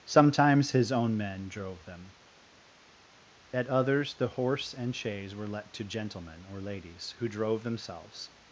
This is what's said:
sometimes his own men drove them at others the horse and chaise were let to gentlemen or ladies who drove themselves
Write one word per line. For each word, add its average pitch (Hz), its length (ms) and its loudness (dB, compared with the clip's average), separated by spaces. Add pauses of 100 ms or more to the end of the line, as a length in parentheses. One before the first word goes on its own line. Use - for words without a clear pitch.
sometimes 143 640 6
his 120 200 4
own 117 240 2
men 98 320 -4
drove 95 380 -10
them 92 280 -16 (1400)
at 127 140 0
others 139 480 2
the 127 140 0
horse 131 440 -2
and 123 220 -6
chaise 101 400 -8
were 104 140 -8
let 104 240 -10
to - 100 -10
gentlemen 95 680 -8
or 98 120 -10
ladies 90 580 -10
who 117 100 -4
drove 107 340 -2
themselves 104 680 -10 (220)